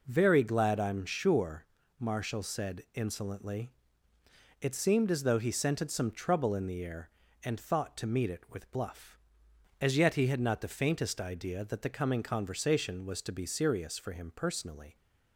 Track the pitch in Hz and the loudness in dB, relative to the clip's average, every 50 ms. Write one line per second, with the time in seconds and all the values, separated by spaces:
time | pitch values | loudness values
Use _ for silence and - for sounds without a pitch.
0 | _ 135 120 156 196 196 175 143 127 110 113 113 110 107 107 104 104 101 98 98 | _ -2 2 4 6 8 8 8 6 6 4 4 4 4 4 2 2 0 0 -2
1 | 95 - - - - 190 170 123 92 80 78 80 - _ _ _ _ _ _ _ | -4 -4 -6 2 4 4 6 6 4 0 -6 -12 -14 _ _ _ _ _ _ _
2 | 123 113 107 107 95 - - 107 95 - - - 104 98 90 92 - _ _ 127 | -2 -2 0 -2 -2 -2 -4 -4 -4 -4 -4 -4 -4 -4 -4 -8 -12 _ _ -4
3 | 110 104 - - 107 98 98 101 - 101 101 104 117 123 _ _ _ _ _ _ | -4 -4 -2 -4 -6 -6 -6 -6 -6 -6 -4 -6 -6 -8 _ _ _ _ _ _
4 | _ _ _ _ _ - _ - _ _ _ _ - 139 - - - 190 202 226 | _ _ _ _ _ -20 _ -20 _ _ _ _ -6 -4 -4 0 2 4 4 4
5 | 226 190 175 147 139 127 117 113 113 120 107 - - 143 143 - 160 147 - - | 4 2 0 2 4 4 4 4 2 0 0 0 0 0 0 0 -2 -4 -2 0
6 | 131 113 - - - - 180 165 135 110 101 98 95 92 90 90 87 87 82 82 | 0 -2 -2 -4 0 2 2 2 2 0 0 0 -2 -4 -4 -6 -6 -6 -8 -10
7 | 82 _ _ _ _ _ _ _ - 127 117 104 - - 170 156 143 - _ - | -12 _ _ _ _ _ _ _ -6 -4 -4 -4 -2 0 0 0 0 -4 _ -6
8 | - 110 113 131 123 92 87 - - _ - - - _ - 127 120 - - - | -4 0 0 0 0 0 -4 -8 -12 _ -14 -14 -14 _ -4 -4 -4 -4 -8 -16
9 | - - - _ _ _ _ _ _ _ _ _ _ _ _ _ 139 135 131 143 | -20 -20 -20 _ _ _ _ _ _ _ _ _ _ _ _ _ 0 2 4 6
10 | 170 160 - 147 131 127 139 127 123 117 110 - - - - - 139 147 165 - | 4 4 4 4 2 2 2 2 2 0 0 0 -4 -8 -2 0 0 0 2 0
11 | 131 107 - - 95 90 92 85 92 92 90 92 104 104 110 101 - 135 - - | -2 -4 -2 -4 -6 -6 -6 -6 -4 -4 -4 -4 -4 -6 -6 -4 -4 -6 -4 -2
12 | 147 131 131 117 110 - 113 110 101 92 92 - - 147 156 143 - - 90 92 | 0 0 0 0 -2 -2 -4 -4 -2 -4 -6 -2 2 2 2 2 0 -4 -6 -8
13 | 95 95 95 - - - 92 92 90 85 - - 156 156 123 92 80 76 - - | -6 -6 -8 -6 -6 -6 -6 -6 -6 -6 -2 0 2 2 2 0 -2 -6 -10 -8
14 | - 101 87 85 85 82 - - - 175 - - - 87 76 73 73 73 - _ | -8 -10 -8 -8 -10 -12 -8 -4 -4 -4 -4 -4 -8 -10 -12 -14 -16 -20 -20 _
15 | _ _ _ _ _ _ _ | _ _ _ _ _ _ _